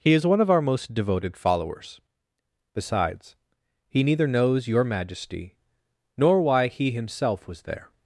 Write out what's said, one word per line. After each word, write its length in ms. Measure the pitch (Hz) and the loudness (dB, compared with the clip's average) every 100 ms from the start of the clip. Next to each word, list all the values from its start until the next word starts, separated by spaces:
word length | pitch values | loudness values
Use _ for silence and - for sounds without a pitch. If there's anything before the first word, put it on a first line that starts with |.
"He 100 | 156 | 4
is 120 | 156 | 4
one 160 | 175 202 | 4 2
of 80 | 208 | 4
our 140 | 175 | 2
most 320 | 143 131 - | 2 -2 -4
devoted 420 | 113 101 92 98 - | -4 0 -2 -2 -2
followers. 640 | 92 87 80 - - - _ _ _ _ _ _ _ | 0 0 -2 -10 -16 -20 _ _ _ _ _ _ _
Besides, 640 | - - 107 85 92 - _ _ _ _ _ _ | -10 -4 -2 -2 -4 -20 _ _ _ _ _ _
he 160 | 135 | 0
neither 220 | 139 156 | 0 0
knows 420 | 147 123 123 131 117 | 0 2 2 0 0
your 160 | 113 | 0
majesty 760 | 123 101 92 90 - 87 90 _ _ _ _ _ _ - | 0 -4 -6 -10 -12 -12 -12 _ _ _ _ _ _ 0
nor 240 | 151 190 | 2 4
why 280 | 156 131 127 | 2 2 0
he 200 | - 135 | -2 -4
himself 580 | 120 113 - 127 98 - | -4 -8 -4 -4 -4 -8
was 140 | 85 | -16
there." 300 | - 80 - _ | -10 -12 -12 _